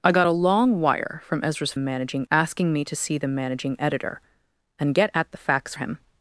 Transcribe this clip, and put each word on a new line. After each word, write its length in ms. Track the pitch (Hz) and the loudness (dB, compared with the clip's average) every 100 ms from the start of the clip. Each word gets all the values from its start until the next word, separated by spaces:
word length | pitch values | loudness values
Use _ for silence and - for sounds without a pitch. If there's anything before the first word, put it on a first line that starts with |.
I 80 | 180 | 4
got 140 | 180 | 4
a 80 | 170 | 4
long 480 | 170 180 202 247 196 | 4 4 4 4 4
wire 420 | 151 - - - - | 2 0 -4 -10 -6
from 180 | 156 | -2
Ezra's 300 | 156 151 147 139 | -2 -2 -4 -4
managing 480 | 135 131 127 139 131 | -4 -4 -4 -6 0
asking 420 | 156 160 - 175 | 0 0 0 0
me 140 | 151 | 0
to 100 | 147 | -2
see 220 | 147 - 151 | -6 -4 -2
the 100 | 139 | -2
managing 480 | 135 131 131 139 131 | -2 -4 -4 -4 -2
editor 420 | 147 139 - - _ _ _ _ _ _ | -2 -2 -6 -10 _ _ _ _ _ _
and 160 | 147 | 0
get 160 | 139 208 | 2 2
at 160 | 165 160 | 0 -4
the 60 | - | -4
facts 360 | - 139 - | 0 0 -2
him. 260 | - 135 156 _ _ | -10 -8 -8 _ _